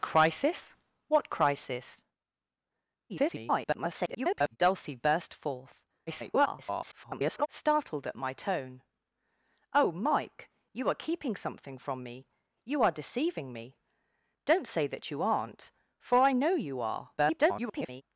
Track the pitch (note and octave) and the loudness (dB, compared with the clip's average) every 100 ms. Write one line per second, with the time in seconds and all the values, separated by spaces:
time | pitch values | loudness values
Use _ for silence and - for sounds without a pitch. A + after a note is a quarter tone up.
0 | - E3 D#3+ - C#4+ - - - _ _ | 2 4 4 4 0 0 -8 -14 _ _
1 | _ D4+ - - D3 C#3+ - B2 - - | _ 2 2 2 2 2 -4 -6 -6 -12
2 | _ _ _ _ _ _ _ _ _ _ | _ _ _ _ _ _ _ _ _ _
3 | _ F3 D4+ G3 - C#4 - D3 E3+ - | _ -2 0 0 0 0 2 -2 -2 -2
4 | F3 - C#4 G4+ - - F3+ F#3+ - B2+ | -4 -2 -2 0 -2 4 2 2 -6 -2
5 | D3+ E3 - - D#3 B2+ C3+ - _ _ | 2 2 0 -6 -6 -6 -12 -20 _ _
6 | - - - C4+ C#4+ - - G2 - - | -10 -10 -2 2 2 0 -6 -6 -6 -12
7 | B2 C3 C#3+ - D4+ - - D4+ - D3 | -12 -4 -4 -2 -4 -2 0 0 0 -8
8 | C3+ - C3 C3+ - F3 C3 B2+ _ _ | -8 -6 -6 -4 -4 -4 -4 -14 _ _
9 | _ _ _ _ _ _ _ C#4+ A3 E3 | _ _ _ _ _ _ _ 2 4 2
10 | B3 A#3 A2+ - - _ _ A3+ A#3+ D3+ | 2 0 0 -12 -20 _ _ -2 -2 -2
11 | - E4+ C#4 G3 D#3 - - C3+ - C3 | -2 -4 -2 -2 -4 -6 -14 -10 -6 -6
12 | B2 B2 - _ _ _ - C#4+ G#3 D#3 | -6 -12 -18 _ _ _ -4 2 2 2
13 | C#3+ A#3+ D#4+ - C3+ A#2+ A#2 _ _ _ | -6 -2 -2 -4 -8 -10 -12 _ _ _
14 | _ _ _ _ - A3+ B3+ - C#3+ B2+ | _ _ _ _ 2 2 2 0 0 -2
15 | - C#3+ G3 F3 A2+ - - _ _ _ | -6 -2 2 0 -2 -10 -18 _ _ _
16 | - B3 C4+ B3+ D4 F4+ D#3 C3 A2+ G#2 | 2 6 6 4 2 2 0 -2 -2 -2
17 | C3 - D3 D#3+ D#4+ G#3 A3+ D4+ A#3 B2+ | -6 2 2 4 2 2 -4 -6 -8 -10
18 | _ | _